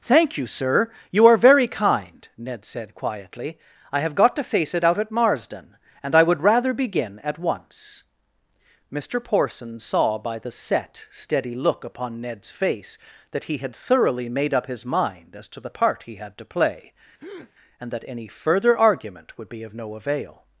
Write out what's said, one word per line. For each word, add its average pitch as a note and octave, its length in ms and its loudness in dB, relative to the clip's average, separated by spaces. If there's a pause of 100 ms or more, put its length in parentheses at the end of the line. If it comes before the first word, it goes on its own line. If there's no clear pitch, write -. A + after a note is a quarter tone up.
"Thank D4+ 340 4
you, B2+ 120 -4
sir, C#3 420 2 (220)
you A3 160 8
are A#3 100 10
very B3+ 300 8
kind," B2+ 680 -2
Ned A#2 300 -10
said A2+ 300 -6
quietly; A#2+ 640 -8 (320)
"I C#3+ 80 0
have D3+ 160 -2
got G#3+ 200 4
to C#4+ 80 -4
face F3 300 -2
it E3+ 100 0
out E3+ 140 2
at G#3+ 140 -4
Marsden, D#3+ 640 -2 (240)
and C#3 140 -2
I E3 80 8
would E3 180 2
rather A#3 320 4
begin E3+ 460 -4
at D3+ 180 -6
once." - 640 -6 (880)
Mister D3 300 -4
Porson B2+ 600 -2
saw A#2 380 2
by A2+ 220 -6
the A#2+ 120 -6
set, - 600 0
steady B2+ 420 -2
look C3+ 300 -2
upon A#2 360 -10
Ned's A#2 300 -6
face C#3+ 480 -2 (320)
that - 140 -6
he D3+ 160 -4
had B2 160 -8
thoroughly D3 520 0
made C3+ 260 -2
up B2+ 120 0
his B2+ 200 -6
mind B2 500 -4
as G#2 140 -12
to - 100 -8
the A#2+ 100 -10
part - 340 -2
he A2+ 120 -12
had G#2+ 240 -14
to A2+ 60 -14
play, B2 480 -2 (840)
and A#2+ 120 -10
that A#2+ 160 -8
any A#2 200 -12
further G3 480 0
argument F#3 640 -2
would A2 120 -14
be A2+ 120 -10
of G#2+ 140 -12
no A2 180 -8
avail. G#2+ 520 -6 (160)